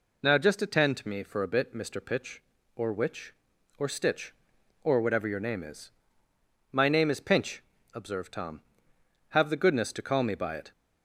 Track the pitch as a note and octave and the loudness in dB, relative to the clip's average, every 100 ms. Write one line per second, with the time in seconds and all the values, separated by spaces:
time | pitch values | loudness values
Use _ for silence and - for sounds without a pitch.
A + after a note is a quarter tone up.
0 | _ _ C#3 C#3+ F#3 G3+ G3+ D#3+ D3 B2+ | _ _ 4 6 6 2 0 2 2 0
1 | G#2+ G2+ - G#2 F#2 A2+ C3+ A2+ G2+ G2 | -4 -8 -6 -4 0 0 -2 -8 -8 -10
2 | - B2+ - - _ _ _ - A#2 G2+ | -4 -6 -6 -20 _ _ _ -6 -4 -2
3 | D3 - - _ _ _ _ _ C#3 - | -4 -4 -18 _ _ _ _ _ -6 0
4 | F3 - - _ _ _ _ _ D#3+ B2+ | -2 -2 -12 _ _ _ _ _ 2 2
5 | A2+ A2+ G#2+ G2+ A2+ G#2+ D#2 D2 - _ | 4 0 0 -4 -4 -6 -8 -14 -20 _
6 | _ _ _ _ _ _ _ C3 C#3 D#3 | _ _ _ _ _ _ _ 0 2 4
7 | D#3 C#3 - F#3 - - _ _ _ A#2+ | 2 0 2 2 2 -12 _ _ _ -16
8 | G2+ F#2+ F2+ - F2 D#2 _ _ _ _ | -8 -8 -6 -8 -8 -10 _ _ _ _
9 | _ _ _ D#3 D3+ D3 F#3 C3+ G#2 - | _ _ _ 0 2 2 2 2 -2 -6
10 | - C3+ A#2+ - E2+ D#2 - _ _ _ | -2 0 0 -2 -4 -6 -12 _ _ _